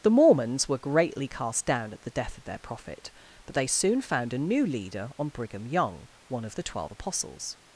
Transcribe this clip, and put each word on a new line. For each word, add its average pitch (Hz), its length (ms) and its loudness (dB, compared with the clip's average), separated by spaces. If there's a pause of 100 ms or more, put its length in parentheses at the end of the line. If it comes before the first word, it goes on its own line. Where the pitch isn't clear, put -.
The 214 60 6
Mormons 180 580 6
were 135 120 0
greatly 151 480 2
cast - 400 -4
down 113 260 -2
at - 80 -16
the - 80 -10
death - 260 -4
of - 100 -18
their - 120 -8
Prophet, - 540 -12 (340)
but - 80 -14
they 135 140 0
soon 220 340 2
found 120 320 -2
a 127 60 -2
new 226 260 2
leader 107 440 -4 (100)
on 147 100 -2
Brigham 117 400 -8
Young, 123 400 -2 (220)
one 120 160 -4
of 107 100 -10
the 175 80 -4
twelve - 300 -6
apostles. - 680 -8 (180)